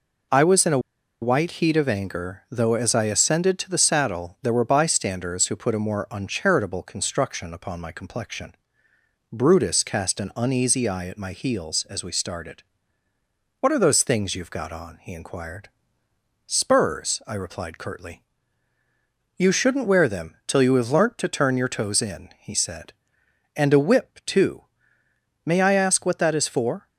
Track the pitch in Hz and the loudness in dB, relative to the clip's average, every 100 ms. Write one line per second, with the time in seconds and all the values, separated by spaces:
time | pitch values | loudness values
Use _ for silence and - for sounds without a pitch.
0 | _ _ _ 135 165 185 175 135 - _ | _ _ _ 4 6 4 4 0 -2 _
1 | _ _ 120 131 170 - 165 156 139 101 | _ _ 0 0 0 0 2 2 2 -2
2 | 98 87 87 92 _ 120 113 113 117 120 | -4 -6 -8 -10 _ 0 2 2 2 2
3 | 110 101 - 156 185 185 - 180 - 151 | 2 0 2 2 2 0 -4 0 2 2
4 | 131 87 87 - 123 120 117 139 160 - | 0 -4 -8 -6 0 0 4 4 4 0
5 | 107 92 90 90 - 104 123 107 107 104 | -2 -4 -6 -2 -2 0 -2 -2 -2 -4
6 | - 104 98 - 196 165 98 90 - 101 | -4 -8 -6 -2 2 2 0 -6 -8 -6
7 | - - 131 - 85 85 - 87 82 - | -4 -2 -2 -4 -10 -10 -10 -10 -10 -12
8 | 95 123 104 - 85 _ _ _ _ _ | -10 -10 -8 -12 -12 _ _ _ _ _
9 | _ _ _ 113 131 185 98 - - 110 | _ _ _ 0 4 6 4 -2 -2 -2
10 | 92 - 98 - 123 127 127 131 113 92 | -2 -4 -6 -4 -2 0 0 0 -2 -4
11 | 90 98 95 87 135 107 80 - - 98 | -8 -8 -10 -6 -6 -4 -4 -6 -6 -10
12 | 90 - - 87 85 - _ _ _ _ | -6 -6 -6 -8 -12 -18 _ _ _ _
13 | _ _ _ _ _ _ 269 302 175 - | _ _ _ _ _ _ 0 4 4 4
14 | - 117 98 95 85 90 80 82 82 80 | 2 0 -2 -6 -8 -10 -8 -10 -14 -18
15 | - 85 80 90 82 92 - _ _ _ | -14 -14 -12 -12 -10 -12 -18 _ _ _
16 | _ _ _ _ - - - 262 113 73 | _ _ _ _ -6 -4 2 2 2 -4
17 | - - - 107 92 - 85 78 110 - | -6 -6 -6 -8 -8 -8 -10 -10 -12 -12
18 | 90 87 _ _ _ _ _ _ _ _ | -14 -18 _ _ _ _ _ _ _ _
19 | _ _ _ _ 185 180 254 269 214 190 | _ _ _ _ 2 4 2 0 2 4
20 | 143 95 80 _ - 139 127 131 117 156 | 4 0 -10 _ 0 4 6 4 4 2
21 | 226 - 180 - 139 127 127 - 104 101 | 2 0 -6 0 0 0 -2 -4 -2 -2
22 | 110 78 82 _ - 101 - 82 - _ | -2 -8 -16 _ -8 -6 -6 -8 -18 _
23 | _ _ _ _ _ - 143 143 147 247 | _ _ _ _ _ 0 4 6 6 2
24 | - - - 196 143 65 _ _ _ _ | 2 -14 -2 2 2 -2 _ _ _ _
25 | _ _ _ _ - 180 190 196 190 - | _ _ _ _ -2 2 4 2 2 0
26 | 185 170 165 156 - 143 117 180 _ | -2 0 0 0 -2 -2 -2 -4 _